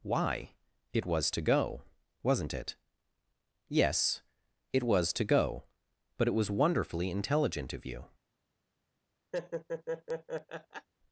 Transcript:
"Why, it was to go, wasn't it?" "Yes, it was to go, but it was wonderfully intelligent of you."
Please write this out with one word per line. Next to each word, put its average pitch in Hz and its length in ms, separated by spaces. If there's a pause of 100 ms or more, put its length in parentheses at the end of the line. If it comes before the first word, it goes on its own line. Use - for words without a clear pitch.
"Why, 98 500 (400)
it 113 120
was 82 260
to 85 100
go, 85 400 (420)
wasn't 110 300
it?" 64 220 (920)
"Yes, - 540 (520)
it 131 100
was 110 300
to 110 120
go, 78 400 (520)
but 123 100
it 104 80
was 107 160
wonderfully 101 580
intelligent 98 640
of 65 120
you." 62 240 (3000)